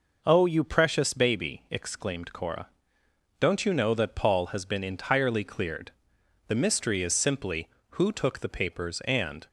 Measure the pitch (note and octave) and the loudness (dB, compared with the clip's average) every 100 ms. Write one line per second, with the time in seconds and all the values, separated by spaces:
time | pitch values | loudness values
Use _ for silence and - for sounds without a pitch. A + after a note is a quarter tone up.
0 | _ _ - E3+ F3+ D#3+ D3 - D#3+ - | _ _ 4 6 6 2 2 2 4 2
1 | C#3 C3 B2 G#2+ D#2 - _ - - - | -2 2 2 2 -4 -8 _ -10 -8 -8
2 | G#2 F2 E2+ - F2 E2 - _ _ _ | -6 -6 -10 -8 -6 -6 -10 _ _ _
3 | _ _ _ _ C#3+ G3+ G#3 E3 G#2+ A2+ | _ _ _ _ 0 2 0 2 2 2
4 | G#2+ - A2+ F#2 F2 G#2 F#2+ G2+ F#2+ F#2+ | 0 2 2 2 0 -6 -4 -4 -4 -6
5 | - C3+ C3+ A2+ G2+ - F2 D2+ - _ | 0 2 2 0 -4 -4 -4 -6 -12 _
6 | _ _ _ _ _ A2 F#3+ - - G2 | _ _ _ _ _ 0 2 0 0 0
7 | F2 - C#3+ C#3 G2 D#2+ - _ _ - | 0 2 0 0 -4 -4 -6 _ _ 0
8 | G3 - C#3 - - - F2+ - E2+ - | 0 2 -2 -2 -8 -8 -10 -6 -8 -6
9 | - B2+ E2 D2 - | -2 -2 -2 -8 -16